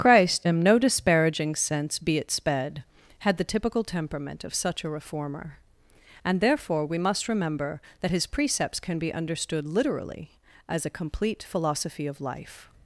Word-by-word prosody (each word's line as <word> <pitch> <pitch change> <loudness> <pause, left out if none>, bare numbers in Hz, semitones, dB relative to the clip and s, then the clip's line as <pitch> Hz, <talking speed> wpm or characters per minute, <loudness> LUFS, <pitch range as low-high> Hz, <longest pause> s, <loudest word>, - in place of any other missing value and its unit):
Christ, 210 -9 +8
in 170 -1 +4
no 210 +6 +8
disparaging 160 -10 +4
sense 150 -1 0
be 165 -2 +1
it 150 - -4
sped, 145 -1 -1 0.4
had 200 -4 +2
the 185 - 0
typical 225 +4 -1
temperament 155 -7 -6
of - - -7
such 180 -3 -1
a 160 - -4
reformer. 150 0 -8 0.7
And 185 0 +1
therefore 195 - +2
we 165 +2 -2
must 195 +5 0
remember 155 -9 -2 0.2
that 185 - 0
his 180 -2 +1
precepts 290 -2 0
can 175 -2 -4
be 160 -1 -3
understood 160 -2 -3
literally 235 - -2 0.4
as 165 -2 -2
a - - -4
complete 195 +7 -4
philosophy 155 -3 -2
of 140 0 -8
life. 130 -3 -10
165 Hz, 160 wpm, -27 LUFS, 150-190 Hz, 0.7 s, Christ